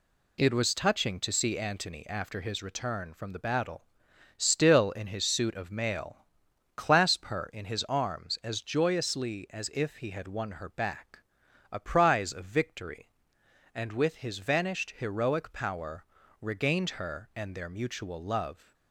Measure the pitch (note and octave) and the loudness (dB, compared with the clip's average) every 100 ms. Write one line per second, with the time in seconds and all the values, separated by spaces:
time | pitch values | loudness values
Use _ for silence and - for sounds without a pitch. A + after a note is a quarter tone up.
0 | _ _ _ - C#3 A#2+ A#2+ - F#3+ G#3+ | _ _ _ 2 4 4 2 2 2 2
1 | A#2 F2+ - - A#2+ G2+ G#2+ G2 G2 D#2+ | -2 -2 -2 0 0 0 -2 -4 -8 -10
2 | - G#2+ F#2+ G2+ F#2+ G2+ F#2+ - B2 A2 | -8 -6 -4 -6 -6 -6 -6 -6 -4 -6
3 | E2+ D#2 G2+ F2+ A2+ B2+ G#2+ E2 _ _ | -8 -10 -8 -6 -2 0 -2 -8 _ _
4 | _ _ - _ - - D#3 D3 G2+ G#2+ | _ _ -20 _ 2 8 10 10 8 -2
5 | G2+ G2+ - - A2+ F#2+ F2+ G#2 A2+ F#2 | -6 -2 0 2 0 -2 -8 -4 -2 -2
6 | - - _ _ _ _ _ - - D#3 | -6 -14 _ _ _ _ _ -10 6 6
7 | F3+ - - G2+ - A2 G2 - - C#3 | 6 2 -2 -6 -6 -8 -6 -4 0 0
8 | A#2 E2+ E2 - A#2 A2 - C#3+ E3+ F3+ | 0 -4 -6 -8 -4 -6 -2 2 4 2
9 | D#3 C3+ B2 G2+ - G#2+ G#2+ C#3 D3+ - | 0 -2 -4 -6 -10 -8 -6 -2 -2 -4
10 | A2 F#2+ F#2+ G#2 A2 F2 F#2+ - A2 - | -8 -8 -6 -6 -6 -8 -10 -2 -2 -4
11 | - - _ _ _ _ _ G#2+ - E3+ | -16 -20 _ _ _ _ _ -10 2 6
12 | E3+ B2 F#2+ - F#2 B2+ D#3 - E2+ - | 6 6 0 -6 0 0 0 -6 -10 -12
13 | - _ _ _ _ _ _ A#2 A2+ G#2+ | -16 _ _ _ _ _ _ -8 -6 0
14 | D#3 - B2+ G2 G2 D3+ F#3 F#3 - - | 0 0 -8 -6 0 2 0 -4 -6 -4
15 | A2+ G2+ A#2+ D#3 - - A2 F2+ D#2+ D#2+ | -4 0 0 0 -4 -6 -4 -4 -6 -8
16 | _ _ _ _ G#2+ G2+ C#3 F3 F3+ - | _ _ _ _ -8 0 0 2 -2 -4
17 | F2+ D2+ A2 - G2+ F#2 F2 F#2+ B2 - | -6 -8 -10 -10 -8 -8 -8 -6 -6 -6
18 | F#2+ E2 F2 A2 D2 - _ _ _ | -8 -8 -2 -2 -2 -8 _ _ _